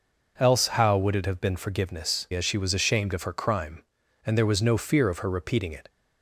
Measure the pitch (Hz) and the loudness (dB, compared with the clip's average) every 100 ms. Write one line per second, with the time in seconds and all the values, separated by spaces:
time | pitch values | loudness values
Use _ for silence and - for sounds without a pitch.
0 | _ _ _ - 127 123 - - 110 98 | _ _ _ 2 4 4 2 2 4 4
1 | 98 98 92 92 101 92 - 95 92 87 | 2 0 -2 -2 -2 -2 -4 -4 -4 -4
2 | 82 - - 90 87 104 95 98 - 113 | -4 -4 -4 -4 -2 -2 -2 0 0 0
3 | 101 92 - - - 104 78 82 _ _ | 0 -4 -6 -4 -2 -2 -4 -14 _ _
4 | _ _ - 113 107 104 117 110 - 151 | _ _ -2 2 2 2 2 0 2 2
5 | 113 87 101 92 - 117 87 71 - _ | 2 0 -4 -4 -2 -2 -2 -10 -18 _
6 | _ _ | _ _